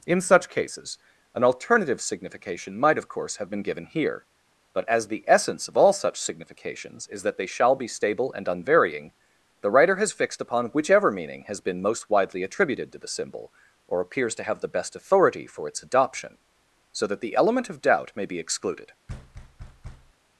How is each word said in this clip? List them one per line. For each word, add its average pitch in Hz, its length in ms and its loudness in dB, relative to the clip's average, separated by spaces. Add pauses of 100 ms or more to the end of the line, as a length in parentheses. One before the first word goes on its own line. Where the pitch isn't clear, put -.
In 175 140 2
such 180 280 4
cases - 480 -6 (360)
an 117 120 2
alternative 135 560 2
signification 95 760 -8
might, 143 200 4
of 107 100 -6
course, - 300 -8
have 98 160 -8
been 104 100 -4
given 82 240 -6
here, 87 400 -4 (480)
but 92 160 -2
as 113 180 2
the 107 200 -8
essence 160 400 2
of - 100 -2
all 190 160 8
such - 260 -4
significations - 880 -12
is 101 140 -12
that 98 160 -2
they 98 80 -4
shall 127 300 2
be 131 100 -8
stable 110 480 -2
and 98 140 -6
unvarying, 90 640 2 (500)
the 101 80 0
writer 170 280 6
has 208 140 -2
fixed - 300 -4
upon 120 300 -2
whichever 175 400 4
meaning 73 340 -8
has 98 140 -8
been 92 240 -4
most 110 260 -2
widely 95 320 2
attributed 95 500 -4
to 73 60 -18
the - 100 -16
symbol 62 460 -10 (320)
or 90 140 -2
appears 113 340 -4
to 101 100 -10
have 95 160 -4
the - 80 -6
best - 280 -6
authority 135 500 2
for 76 220 -10
its - 160 -10
adoption, - 560 0 (520)
so - 140 -4
that 98 140 -4
the 113 160 -6
element 226 340 2
of 151 120 -14
doubt 87 340 2
may 101 100 -4
be 87 140 -8
excluded. - 520 -6 (1500)